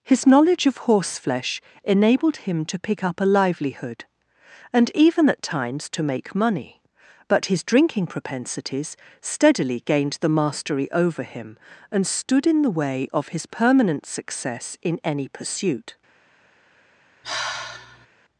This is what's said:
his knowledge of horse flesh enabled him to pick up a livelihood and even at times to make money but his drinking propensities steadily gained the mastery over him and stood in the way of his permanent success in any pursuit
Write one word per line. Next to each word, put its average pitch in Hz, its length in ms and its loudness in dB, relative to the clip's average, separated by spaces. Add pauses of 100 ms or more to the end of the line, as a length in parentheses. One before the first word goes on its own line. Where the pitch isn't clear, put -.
his - 220 2
knowledge 277 400 6
of - 120 2
horse - 420 0
flesh - 440 -4 (220)
enabled 214 640 2
him 160 180 -2
to 180 140 -8
pick 202 240 -4
up 175 180 -4
a 196 60 0
livelihood 165 760 0 (680)
and 240 220 4
even 320 340 4
at - 140 0
times 131 480 -6
to - 140 -6
make 135 320 -6
money 190 440 -2 (460)
but - 200 2
his 185 180 -2
drinking 240 420 2
propensities 139 920 -8 (240)
steadily 135 600 0
gained 143 400 0
the 170 80 0
mastery 151 640 0
over 170 320 -2
him 110 340 -14 (320)
and 196 160 0
stood - 400 0
in 311 160 4
the 277 80 2
way 139 420 -2
of - 220 -4
his 165 120 -8
permanent 233 600 2
success - 760 -10
in 170 200 -2
any 143 240 -4
pursuit - 680 -6 (2500)